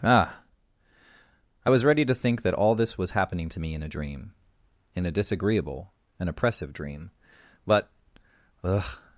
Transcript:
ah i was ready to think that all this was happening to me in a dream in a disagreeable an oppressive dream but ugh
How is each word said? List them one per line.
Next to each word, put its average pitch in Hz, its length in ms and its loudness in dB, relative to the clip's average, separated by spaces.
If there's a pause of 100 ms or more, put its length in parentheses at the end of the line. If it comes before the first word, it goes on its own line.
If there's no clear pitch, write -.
ah 110 360 4 (1200)
i 127 80 4
was 127 160 6
ready 151 200 4
to 127 100 2
think 120 280 0
that 90 120 2
all 110 220 4
this 113 200 0
was 90 140 -2
happening 90 380 -2
to - 120 -10
me 80 140 -6
in 76 80 -8
a 78 60 -8
dream 73 440 -10 (640)
in 90 120 -2
a 85 60 -2
disagreeable 92 800 -2 (260)
an 92 80 -4
oppressive 80 460 -2
dream 73 380 -12 (540)
but 104 240 2 (760)
ugh 95 340 -2 (180)